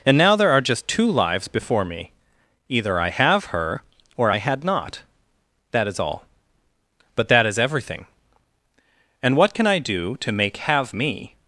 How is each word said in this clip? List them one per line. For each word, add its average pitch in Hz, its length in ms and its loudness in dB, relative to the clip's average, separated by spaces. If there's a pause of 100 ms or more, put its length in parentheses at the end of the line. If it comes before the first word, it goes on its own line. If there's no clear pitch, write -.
And 139 120 6
now 190 180 6
there 202 160 2
are 135 100 6
just 123 260 -4
two 233 220 0
lives 98 380 0
before 110 380 -2
me. 85 280 -12 (560)
Either 104 300 0
I 87 100 0
have 165 360 2
her, 82 380 -4 (340)
or 113 140 2
I 101 80 2
had 135 260 -2
not. 170 400 -6 (680)
That 110 160 0
is 101 120 -6
all: 82 260 -6 (920)
but 113 140 -2
that 117 180 6
is 107 120 -2
everything. 131 480 -4 (1160)
And 131 140 2
what 190 180 2
can 226 140 -2
I 196 120 2
do 104 400 -4
to - 140 -4
make 101 260 0
have 143 340 -2
me? 120 440 -6 (120)